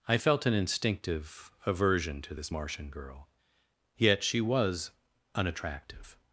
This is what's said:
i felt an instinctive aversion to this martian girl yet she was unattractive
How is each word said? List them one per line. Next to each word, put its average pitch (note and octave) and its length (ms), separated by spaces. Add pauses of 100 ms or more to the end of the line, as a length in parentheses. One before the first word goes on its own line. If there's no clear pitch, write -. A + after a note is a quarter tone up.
i A#2 100
felt C#3+ 320
an A#2 60
instinctive F#2 960 (160)
aversion F2 560
to - 120
this D2 200
martian D2+ 400
girl C2+ 380 (680)
yet G#2 280
she - 160
was A2 500 (440)
unattractive - 840 (160)